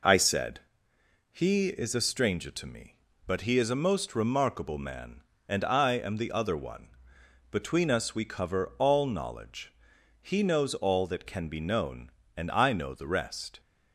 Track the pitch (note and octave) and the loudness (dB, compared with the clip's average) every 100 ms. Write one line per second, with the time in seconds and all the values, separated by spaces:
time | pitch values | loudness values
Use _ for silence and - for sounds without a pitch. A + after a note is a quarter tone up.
0 | F#2+ F#2+ - C#2+ A#1 A#1 _ _ _ _ | 8 6 6 2 -4 -10 _ _ _ _
1 | _ _ _ - F3 G3+ F#3+ - A2+ B2 | _ _ _ 0 2 2 0 -2 -4 -2
2 | - - A#2 F2 D2 - C#2 A#1 - _ | -2 2 2 2 -6 -10 -12 -14 -18 _
3 | _ _ - F#2 G#2 B2 A2+ B2+ F3 G3 | _ _ -4 -2 4 4 4 0 2 0
4 | - A2+ A2 C#3 C3 - D2+ D2 C#2 B1+ | 0 0 2 2 0 0 -6 -6 -6 -10
5 | A#1+ A#1 _ _ - G2+ F2+ C3 C3+ B2 | -12 -18 _ _ -4 -2 2 2 2 2
6 | - G#2+ A#2 A2 G#2 D#2 B1 A1 - - | -2 -4 -2 0 0 -2 -4 -12 -20 -20
7 | - - - _ _ G#2 - E3 B2 A#2 | -20 -20 -20 _ _ -6 0 0 2 2
8 | - A2 G#2 - F2+ F#2 - - C3+ C#3+ | 0 -4 -6 -4 -2 0 -2 2 4 4
9 | C#3 F#2+ A#1+ A1+ A1 - - _ - _ | 2 -4 -6 -10 -14 -16 -18 _ -20 _
10 | _ _ - G3 G3 D#3 C#3 - F#2+ F#2 | _ _ -4 0 2 2 2 0 2 2
11 | F#2 F2+ - F#2+ E2 D#2 D#2+ A2+ D2 B1 | 2 -4 -6 -6 -4 -4 -2 0 -2 -6
12 | B1 _ _ - E2+ G#2+ C3 G2+ C#2 C2+ | -16 _ _ -8 -4 2 2 2 -4 -8
13 | C#2+ F2+ B1+ - - - _ _ _ | -2 -2 -2 -10 -14 -16 _ _ _